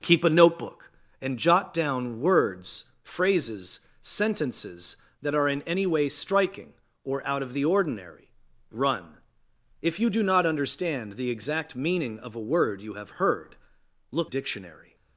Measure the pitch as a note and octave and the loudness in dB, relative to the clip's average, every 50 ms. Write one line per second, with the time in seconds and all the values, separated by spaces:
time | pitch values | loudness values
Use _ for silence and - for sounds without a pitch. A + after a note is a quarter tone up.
0 | - - E3+ D#3+ - D#3+ D#3 E3+ F3 E3+ E3 - A2+ F#2+ - _ - - _ _ | 6 6 4 6 6 4 8 8 8 8 8 0 -10 -12 -12 _ -20 -20 _ _
1 | - _ _ _ C3 C3+ C3 A2+ - E3+ E3+ F#3+ - - - E3 D#3 D3 C3+ B2+ | -20 _ _ _ -6 -6 -4 0 4 4 4 4 2 -2 -4 -2 -2 0 -2 -2
2 | B2 B2 A#2 A2 C3 F3 F#3+ D#3+ B2+ G#2 F#2 F#2 F#2 - - - - _ _ _ | -2 -4 -6 0 2 4 4 4 4 2 -2 -6 -8 -6 -6 -8 -8 _ _ _
3 | _ - - - F3+ G3 G3 E3+ - A2+ A2 G2 F2+ - - - _ _ _ _ | _ -14 -4 0 0 2 2 2 0 -2 -4 -6 -4 -4 -4 -6 _ _ _ _
4 | - - - - G#3 A3 G3+ - D#3 B2+ - - - G2 F2 F2 F2 - - - | -2 0 2 2 2 0 0 -2 -2 -2 -2 -4 -6 -6 -8 -6 -6 -6 -6 -8
5 | _ _ _ _ - D3 C#3+ D3+ C#3+ C#3+ C#3 C#3+ - D#3+ F3 F#3+ G3 F#3 D#3+ D3+ | _ _ _ _ -4 -2 0 0 0 0 0 -2 -4 -4 -2 -2 0 0 2 2
6 | D3 C#3 - - - - G3 G3 G3 F#3+ - - - - - _ _ _ _ _ | 2 0 0 -4 -2 0 2 2 2 0 -4 -12 -16 -16 -20 _ _ _ _ _
7 | _ C3+ C3+ C#3 - C#3+ C#3 C#3 C3+ B2 B2 C#3+ C#3 D#3 F#3+ G3+ F#3 D#3 A#2+ G2+ | _ -6 -6 -4 -2 -2 -2 -2 -4 -4 -2 0 2 2 2 2 2 0 -2 -6
8 | F2+ F2 D#2 - - _ _ - - - _ - _ _ - A2+ C3+ C#3 B2 G2 | -8 -14 -18 -20 -20 _ _ -20 -20 -20 _ -20 _ _ -4 0 0 0 0 -2
9 | F2 D#2+ - - _ _ _ _ _ _ _ _ _ _ _ _ - E3 D#3+ - | -6 -14 -20 -20 _ _ _ _ _ _ _ _ _ _ _ _ -2 -2 0 2
10 | A3+ A#3 F#3 A3+ G#3 F#3+ F#3 F#3 F3 E3 D#3 D3 C#3+ C3 - - F3+ E3+ D3+ B2+ | 0 0 2 2 2 4 4 4 4 2 0 0 0 -2 0 -2 -2 -2 -2 -4
11 | A2+ G#2 G2 A2+ C3 B2 A#2+ G#2+ - C3+ D3+ D#3+ D#3 - - B2 C#3 E3+ F3+ F3+ | -6 -8 -8 -4 -4 -4 -4 -4 -4 -4 -2 -4 -4 -6 -8 -4 -2 0 0 0
12 | D3 A#2 A2 A2 - B2 G#2+ A#2 G#2+ A2 D3+ F3 D3 A2+ G2+ F#2+ G2+ G#2+ F#2+ G2+ | -2 -4 -6 -8 -12 -10 -10 -8 -4 -2 2 2 2 0 -2 -6 -8 -10 -10 -10
13 | G#2 - - - F#3 F#3+ B2 F2 D2+ - - - _ _ _ _ _ _ _ _ | -12 -12 -4 0 0 0 0 0 -4 -16 -20 -20 _ _ _ _ _ _ _ _
14 | _ _ - D#3+ D#3+ - - C3+ C3+ - - G#2 F#2+ F2 D#2 - - - _ _ | _ _ -4 -4 -4 -2 -4 -6 -4 -4 -8 -8 -12 -14 -18 -20 -20 -20 _ _
15 | _ _ _ | _ _ _